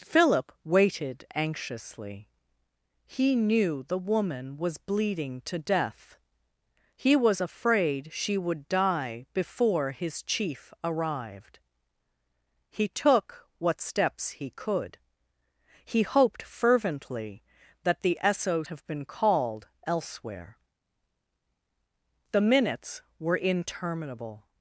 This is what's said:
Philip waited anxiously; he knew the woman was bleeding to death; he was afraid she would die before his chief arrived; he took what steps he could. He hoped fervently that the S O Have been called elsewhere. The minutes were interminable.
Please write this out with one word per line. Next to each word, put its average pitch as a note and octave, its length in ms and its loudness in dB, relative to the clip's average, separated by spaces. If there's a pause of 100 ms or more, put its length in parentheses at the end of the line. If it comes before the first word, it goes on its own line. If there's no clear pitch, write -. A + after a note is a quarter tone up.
Philip C#4 480 4 (120)
waited D#3+ 600 2 (100)
anxiously; A2+ 920 -6 (760)
he C4 300 0
knew G#3+ 480 2
the F#3 160 -2
woman F3 580 -2
was E3 220 -4
bleeding F3+ 640 -4
to - 180 -8
death; D3+ 580 -2 (800)
he C4+ 200 4
was A#3 240 4
afraid E3 720 0
she - 240 -2
would E3+ 320 -2
die D#3 680 -2
before F3 560 0
his D#3+ 320 -8
chief - 500 -6 (100)
arrived; D3+ 760 -6 (1120)
he G#3+ 160 -2
took - 600 2 (120)
what E3 200 0
steps - 640 -4
he C3+ 80 -8
could. D3 480 -6 (880)
He A3+ 160 0
hoped B3 400 2
fervently C#3 1000 0 (400)
that F3 180 0
the F3 200 2
S G3+ 260 0
O E3 160 -2
Have D3+ 240 -12
been D3 180 -8
called C3 640 0 (180)
elsewhere. A2 720 -6 (1700)
The G3+ 100 4
minutes G#3+ 640 2 (160)
were E3 180 0
interminable. D#3+ 1120 -4 (120)